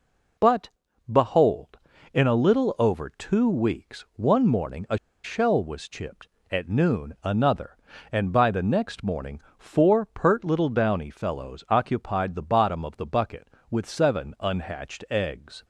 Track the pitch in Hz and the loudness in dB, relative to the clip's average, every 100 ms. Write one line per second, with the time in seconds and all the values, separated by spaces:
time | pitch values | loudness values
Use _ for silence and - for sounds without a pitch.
0 | _ _ _ _ 220 247 - _ _ _ | _ _ _ _ 2 2 -6 _ _ _
1 | - 120 123 165 131 - - - _ _ | 0 2 4 4 4 2 -12 -20 _ _
2 | - 151 131 117 151 240 254 - 117 85 | -4 2 2 4 4 2 0 2 0 0
3 | 71 _ - 208 240 151 113 80 _ - | -8 _ -2 0 2 2 0 -2 _ -20
4 | - - 113 233 233 110 71 67 101 110 | -20 -4 2 4 4 2 -2 -8 -6 -6
5 | _ _ - - 233 165 80 76 - - | _ _ -10 -2 0 0 -2 -10 -12 -12
6 | - - - _ _ 92 87 113 170 104 | -12 -12 -20 _ _ -6 -2 0 2 0
7 | 73 - 95 104 139 104 - _ _ - | -6 -8 -4 0 0 0 -8 _ _ -20
8 | - 110 95 104 120 95 92 180 226 - | -6 -4 0 2 2 2 0 0 -2 -8
9 | 101 80 69 76 _ _ - - 165 220 | -6 -6 -8 -14 _ _ -4 2 4 4
10 | 214 - - 226 170 160 156 117 110 95 | 0 0 2 2 0 0 0 2 0 0
11 | 73 - 101 71 65 65 - 113 - - | -6 -6 -6 -6 -10 -16 0 0 2 -6
12 | - 95 92 85 80 113 104 85 76 - | -2 -4 -2 -6 0 2 2 -2 -8 -10
13 | 78 120 110 - _ _ _ 113 - - | -4 -2 -4 -10 _ _ _ -6 -6 0
14 | 151 98 69 - 98 92 80 76 71 - | 0 0 -8 -6 -4 -4 -6 -10 -12 -16
15 | - 110 90 - 73 - | -6 -4 -4 -8 -18 -20